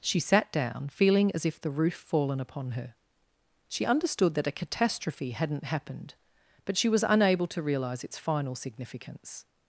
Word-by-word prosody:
She 180 - +1
sat 195 +8 +4
down, 140 -1 -3
feeling 200 +4 +5
as 165 0 -4
if 160 -1 -2
the 160 - -3
roof 160 +4 +1
fallen 140 -5 -1
upon 130 0 -7
her. 120 0 -8 0.7
She - - -2
understood 240 - +2
that 150 -1 -1
a - - 0
catastrophe 160 - -2
hadn't 150 +3 -3
happened, 150 -3 -7 0.5
but 195 -1 -3
she 230 - +4
was 220 0 +3
unable 200 -5 +5
to 170 - -5
realise 130 -4 -2
its - - -9
final 145 -5 -2
significance. 125 -1 -11
155 Hz, 165 wpm, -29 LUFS, 135-190 Hz, 0.7 s, feeling